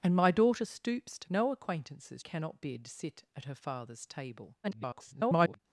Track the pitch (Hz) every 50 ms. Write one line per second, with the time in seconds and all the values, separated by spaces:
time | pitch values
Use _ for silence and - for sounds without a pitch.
0 | - 180 180 180 180 180 170 220 220 240 233 - 226 - - - - 233 240 247
1 | _ - - - - - 180 202 233 269 269 _ - - 180 160 127 - 147 143
2 | - - - - - - - 160 156 160 - _ - 143 123 117 117 - - -
3 | - 151 _ - _ _ _ 143 - 139 139 - - 143 131 123 117 117 117 -
4 | - _ - 147 135 127 113 110 107 85 117 _ - 208 196 110 - 127 120 -
5 | - - 139 127 220 240 - 226 226 - 214 - _ _